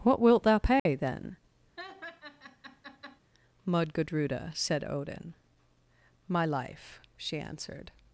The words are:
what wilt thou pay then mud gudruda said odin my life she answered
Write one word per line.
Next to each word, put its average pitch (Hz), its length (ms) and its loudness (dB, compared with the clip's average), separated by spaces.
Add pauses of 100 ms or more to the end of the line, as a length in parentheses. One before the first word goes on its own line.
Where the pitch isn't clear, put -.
what 262 160 6
wilt 233 240 8
thou 220 140 6
pay 214 400 2
then 139 420 -6 (2250)
mud 170 280 2
gudruda 151 640 -2
said - 300 -2
odin 143 500 -8 (920)
my 175 200 0
life - 540 -6 (160)
she - 220 -8
answered - 540 -12 (220)